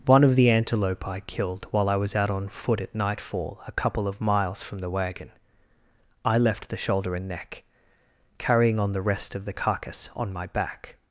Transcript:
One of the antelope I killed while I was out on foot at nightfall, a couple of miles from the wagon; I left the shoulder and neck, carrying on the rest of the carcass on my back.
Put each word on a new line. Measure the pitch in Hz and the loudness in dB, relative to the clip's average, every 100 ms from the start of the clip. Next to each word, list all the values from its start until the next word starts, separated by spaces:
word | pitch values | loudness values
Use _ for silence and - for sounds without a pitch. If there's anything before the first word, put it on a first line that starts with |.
One | - 135 | 8 8
of | 139 | 8
the | 127 120 | 6 6
antelope | 113 117 110 98 92 95 | 6 2 0 0 -2 -6
I | 95 | -8
killed | - - 95 95 - | -8 -4 -4 -4 -2
while | 107 98 | 0 2
I | |
was | 101 101 | 2 0
out | 107 101 | 0 0
on | 98 98 | -2 -6
foot | - - 107 | -6 -2 -2
at | 95 | -2
nightfall, | 107 101 104 - 95 82 85 - | -4 -4 -4 -6 -6 -6 -8 -8
a | |
couple | - 104 113 101 | -4 -2 -2 -4
of | 98 | -2
miles | 107 101 92 95 | 0 2 0 -4
from | - 101 | -10 -8
the | 90 | -4
wagon; | 92 92 95 76 _ _ _ _ _ _ _ _ _ | -2 -4 -6 -16 _ _ _ _ _ _ _ _ _
I | - 113 | 0 4
left | 117 101 - | 2 0 -8
the | - | -6
shoulder | - 98 95 | -2 0 -2
and | 90 95 | -4 -6
neck, | 87 - - _ _ _ _ _ _ _ _ | -8 -10 -18 _ _ _ _ _ _ _ _
carrying | - 117 117 110 | 2 4 4 2
on | 101 | 0
the | 95 | 0
rest | 98 98 - | 0 -2 -4
of | 101 | -6
the | 101 | -8
carcass | - - 98 - - - | -4 -2 -2 -6 -10 -10
on | - 107 | -6 -6
my | 90 90 | -6 -6
back. | 107 90 - - - _ | -4 -4 -8 -20 -20 _